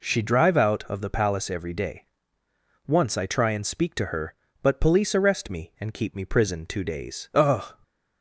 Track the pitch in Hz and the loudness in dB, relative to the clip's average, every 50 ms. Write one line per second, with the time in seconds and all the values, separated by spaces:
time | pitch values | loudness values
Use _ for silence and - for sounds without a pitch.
0 | - - - 120 110 107 117 123 151 185 175 151 113 104 107 - - - 101 98 | -4 -2 -2 -2 0 2 2 4 4 4 4 4 4 4 2 0 -4 -8 -6 -6
1 | 104 101 - - 107 104 101 98 - - 92 85 82 87 87 92 101 87 - - | -6 -4 -2 0 2 2 0 0 -4 -4 -6 -6 -6 -6 -4 -4 -4 -6 -6 -12
2 | _ _ _ _ _ _ _ _ _ _ _ _ _ _ _ _ _ - 143 175 | _ _ _ _ _ _ _ _ _ _ _ _ _ _ _ _ _ 0 2 2
3 | 156 110 - 104 92 95 - - 117 110 107 104 104 - - - 165 175 _ - | 2 0 -2 -4 -4 -2 0 0 0 0 0 -2 -6 -8 -2 -2 -2 -2 _ -4
4 | 104 - - 80 78 78 _ _ _ _ _ _ - 139 135 _ - 160 170 196 | -4 -2 -4 -6 -6 -8 _ _ _ _ _ _ 0 0 2 _ 4 4 6 4
5 | 208 - - 190 196 196 190 - - - 92 82 85 - _ _ 104 107 - - | 2 2 0 2 2 2 2 0 -6 -8 -8 -8 -10 -12 _ _ -10 -8 -4 -4
6 | 110 98 - 101 95 - - 123 110 90 92 80 80 - - 104 92 87 80 71 | -6 -4 -4 -8 -6 0 2 2 2 2 -2 -8 -8 -8 -6 -6 -4 -4 -6 -6
7 | 62 60 - - - _ - 135 151 143 131 98 - - - _ _ _ _ _ | -8 -10 -12 -14 -14 _ 2 2 4 4 2 0 -2 -12 -18 _ _ _ _ _
8 | _ _ _ _ | _ _ _ _